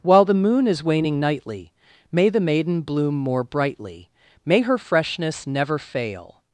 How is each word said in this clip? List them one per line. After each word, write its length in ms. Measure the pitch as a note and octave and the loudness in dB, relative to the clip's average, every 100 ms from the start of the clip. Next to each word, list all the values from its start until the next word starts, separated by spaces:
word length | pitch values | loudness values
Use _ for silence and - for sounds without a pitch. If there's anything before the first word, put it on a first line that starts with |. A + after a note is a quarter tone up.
While 240 | E3+ F#3+ | 6 6
the 80 | G3 | 6
moon 340 | G3 G3+ B3+ B3 | 2 2 2 0
is 160 | D#3 | 0
waning 360 | D#3+ D#3 D#3 D3 | 0 0 0 0
nightly, 540 | D3 D3 - G2+ E2+ _ _ _ _ | -2 -2 -6 -12 -14 _ _ _ _
May 200 | E3+ G3+ | 2 2
the 100 | G#3 | 2
maiden 400 | E3+ D3+ D#3+ E3+ | 0 0 0 -4
bloom 340 | D3 D3 D3 C#3+ | -2 -2 -2 -2
more 280 | C3+ B2+ | -2 -4
brightly, 640 | A#2+ C#3+ C#3+ - G#2 F2 F2+ _ _ _ C#3+ | -2 -2 -2 -4 -14 -16 -20 _ _ _ 0
May 160 | G3 | 2
her 160 | A#3+ B3+ | 2 -2
freshness 680 | - E3 D#3+ - D#3+ - - | 2 0 0 -4 -6 -6 -6
never 320 | C3+ C#3+ D3+ | -4 -2 -4
fail! 640 | - C3+ A#2 F#2+ E2+ _ _ | -4 -6 -6 -8 -16 _ _